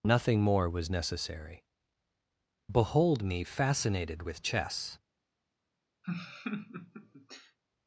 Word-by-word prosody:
Nothing 120 0 +5
more 100 -3 +4
was 85 -1 -4
necessary; 85 -1 -4 1.1
behold 150 +4 +5
me 90 -3 -2
fascinated 100 - 0
with 85 -2 -9
chess! - - -2
95 Hz, 70 wpm, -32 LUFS, 85-120 Hz, 1.1 s, Nothing